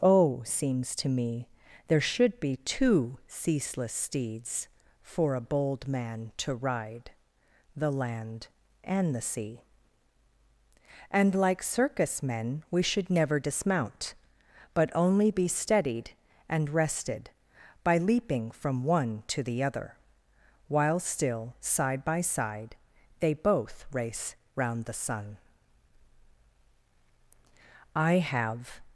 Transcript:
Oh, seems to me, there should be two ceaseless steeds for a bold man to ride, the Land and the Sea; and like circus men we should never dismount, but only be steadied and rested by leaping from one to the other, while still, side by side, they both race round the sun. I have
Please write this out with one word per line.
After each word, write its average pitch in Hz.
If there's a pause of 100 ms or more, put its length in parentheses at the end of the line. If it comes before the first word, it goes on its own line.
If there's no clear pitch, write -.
Oh, 180
seems 127
to -
me, 120 (400)
there 156
should -
be 139
two 151 (100)
ceaseless -
steeds 117 (360)
for 151
a 127
bold 139
man 113
to -
ride, 120 (640)
the 147
Land 113 (360)
and 185
the 117
Sea; 113 (1500)
and 196
like 185
circus -
men 120
we 175
should 185
never 151
dismount, 147 (580)
but 160
only 190
be 185
steadied 147 (380)
and 156
rested 151 (540)
by 170
leaping 170
from 131
one 131
to -
the 120
other, 135 (720)
while 151
still, 120
side 135
by 165
side, 110 (440)
they 156
both 175
race 117 (200)
round 117
the 117
sun. 104 (2500)
I 160
have 123 (140)